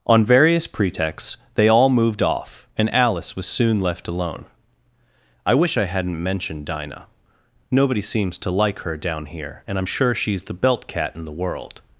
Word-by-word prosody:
On 115 -2 +6
various 160 +8 +6
pretexts 80 -6 -3 0.2
they 105 - +5
all 115 +4 +7
moved 115 -4 +2
off - - -3
and 110 0 +1
Alice 120 -9 +2
was 95 - -5
soon 115 +1 +2
left 90 -2 -3
alone. 85 -2 -5 1.0
"I - - +4
wish 165 +5 +3
I 105 - +2
hadn't 90 -2 -3
mentioned 90 -5 -4
Dinah! 75 -1 -8 0.6
Nobody 130 -4 +2
seems 100 -3 -2
to 90 - -3
like 100 +2 +1
her 80 -2 -5
down 80 -1 -5
here 75 -1 -11
and 100 - -4
I'm 95 -1 -2
sure 125 +5 +1
she's 100 -5 -2
the - - -8
belt 125 +6 +1
cat - - -4
in 80 - -9
the 75 - -10
world!" 90 +4 -7
95 Hz, 180 wpm, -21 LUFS, 85-115 Hz, 1.0 s, all